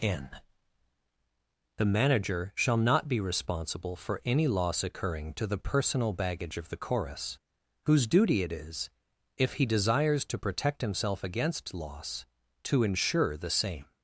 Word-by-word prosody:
N. 85 -12 -2 1.5
The - - +2
Manager 100 -4 +2
shall 120 -3 +3
not 120 +6 +4
be 125 -5 +1
responsible 90 -1 -3
for - - -5
any 140 +6 +3
loss 90 -9 +1
occurring 80 -4 -5
to 110 - -2
the 105 -2 -2
personal 130 -2 +1
baggage 90 -3 -4
of 85 0 -8
the - - -7
Chorus, - - -3 0.5
whose 150 -5 +5
duty 180 - +5
it 85 -3 -3
is, 80 -1 -6 0.5
if 130 -1 +2
he 140 - +2
desires 125 +7 +3
to - - -4
protect 145 0 -1
himself 100 -3 -1
against 125 - -2
loss, 75 -2 -7 0.4
to 135 -4 +3
insure 95 -7 +2
the 85 +3 -7
same. 85 -4 +1
100 Hz, 145 wpm, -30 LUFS, 85-125 Hz, 1.5 s, whose